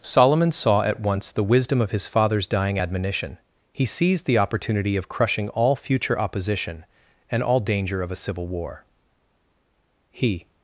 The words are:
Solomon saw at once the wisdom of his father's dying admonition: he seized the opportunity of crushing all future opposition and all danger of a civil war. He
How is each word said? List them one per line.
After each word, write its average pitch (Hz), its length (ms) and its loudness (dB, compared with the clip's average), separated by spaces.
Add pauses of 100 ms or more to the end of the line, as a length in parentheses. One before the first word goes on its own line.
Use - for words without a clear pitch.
Solomon 156 500 4
saw 107 300 2
at 107 180 -2
once 101 320 -2
the 107 120 -2
wisdom 127 360 2
of 110 120 0
his 104 160 -2
father's 107 400 2
dying 98 320 0
admonition: 92 600 -4 (360)
he 135 100 -2
seized 175 400 0
the 120 140 2
opportunity 101 580 0
of 92 140 -4
crushing 110 400 0
all 123 260 2
future - 420 -2
opposition 95 680 -4 (440)
and 120 140 -2
all 127 160 2
danger 98 420 -2
of 87 80 -6
a 92 60 -6
civil 87 320 -4
war. 85 380 -8 (1200)
He 104 360 -2 (180)